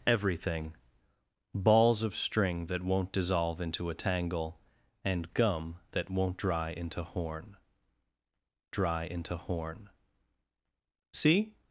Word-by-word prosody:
Everything. 90 -8 +1 0.8
Balls 110 +3 +6
of 110 -3 -1
string 90 -5 +1
that 90 0 -2
won't 95 0 0
dissolve 90 -3 +1
into 85 0 -2
a 80 - -4
tangle, 85 -3 -2 0.5
and 85 -3 -2
gum 85 -8 +1
that - - -2
won't 95 -1 0
dry 85 -4 0
into 85 0 -5
horn 85 +3 -7 1.1
dry 85 -3 0
into 85 +1 -5
horn. 85 +3 -6 1.2
See? 205 +8 +5
90 Hz, 110 wpm, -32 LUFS, 85-95 Hz, 1.2 s, Balls